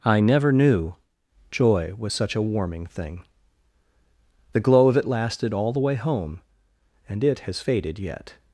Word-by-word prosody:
I 110 -2 +4
never 140 +7 +4
knew 130 - +3 0.6
joy 100 -9 +2
was 110 -2 -6
such 110 -2 -2
a 110 - -1
warming 95 -6 -4
thing. 85 0 -11 1.3
The 115 - +1
glow 130 +3 +7
of 130 - +2
it - - +1
lasted 115 -2 -3
all 105 +4 -2
the 140 - -2
way 140 +1 0
home, 110 - -5 0.7
and 100 +4 -7
it 140 -7 +1
has 95 - -7
faded 100 -11 -3
yet. 95 -5 -11
110 Hz, 160 wpm, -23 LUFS, 95-130 Hz, 1.3 s, glow